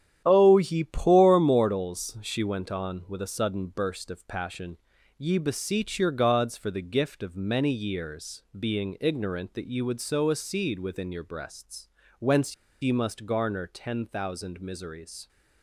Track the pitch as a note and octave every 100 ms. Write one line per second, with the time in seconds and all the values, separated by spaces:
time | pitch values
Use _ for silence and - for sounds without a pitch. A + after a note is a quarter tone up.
0 | _ _ E3+ G3 G3 G3 E3 E3 D#3+ -
1 | - F#3 F#3+ F3+ D#3 B2 A2 G2 F2+ F2
2 | - A2 G2+ - G#2 G2 F2+ F#2+ F#2+ F2+
3 | F2 F#2+ F#2+ - G#2 G2 F#2 G2 G2 F2+
4 | - F2+ - F#2+ F2 - F2 E2+ _ _
5 | _ _ D3 F#3 D3 - - G#3 G#3+ -
6 | F3+ B2+ A#2+ A#2+ A#2+ - G#2+ F#2+ F2 B2+
7 | D3 - F#2+ F2+ G2 B2 D3 B2 G#2 F#2
8 | D#2+ D2+ - - _ G2 A2+ G#2 G2 F2+
9 | D3+ D3 G2+ F2+ F#2 - - B2 B2 A#2+
10 | - D3 D3+ D3+ - G3 F#3 F#2+ F#2 F2+
11 | F#2 F2 D#2+ E2 C#2+ - - - - _
12 | _ _ A#2+ C#3+ C#3 - _ _ C3 B2
13 | A2 - G#2+ A2+ A2+ F#2+ F2 - - A#2
14 | A2+ G#2 G2 F2+ F#2+ F2+ F#2+ F2+ F2 D#2+
15 | E2 - - _ _ _